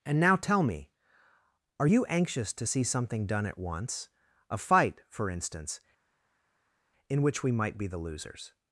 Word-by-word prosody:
And 145 +1 +2
now 185 +3 +8
tell 195 +2 +2
me, 75 - -3 0.9
are 140 - +4
you 230 +10 +6
anxious 165 - 0
to 115 - -7
see 130 +3 +1
something 120 -3 -1
done 105 +1 -1
at 100 - -7
once 90 +6 -6 0.4
a - - -4
fight, - - +4
for 105 -3 -4
instance, 85 -3 -6 1.3
in 140 +1 +1
which 145 0 +1
we 130 - +2
might 110 -2 -1
be 100 -1 -4
the 90 -1 -8
losers?" 80 -2 -10
115 Hz, 165 wpm, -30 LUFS, 95-145 Hz, 1.3 s, now